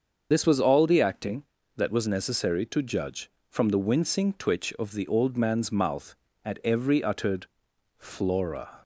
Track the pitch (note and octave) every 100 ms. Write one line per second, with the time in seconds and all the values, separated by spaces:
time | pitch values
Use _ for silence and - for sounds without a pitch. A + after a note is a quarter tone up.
0 | _ _ _ D#3 E3 C3+ B2 C#3 D#3+ E3+
1 | G#2 - G#2 B2 _ _ _ - F#2+ A2+
2 | G#2+ F#2+ - B2 G2 F2 A2+ D#3 C3 F#2+
3 | C#2+ - - _ _ - A2+ G2+ G2 C3+
4 | E3 - G3 - - F2 - - G#2 G#2
5 | F#2 A2 C3 B2 A2+ A2+ G#2+ G2+ F2+ D2
6 | - - _ _ G#2+ G2 A2+ A#2 C3 D3
7 | G#2+ - G#2 F#2+ - _ _ _ _ _
8 | - - F#2+ F#2 F2+ C#2 - -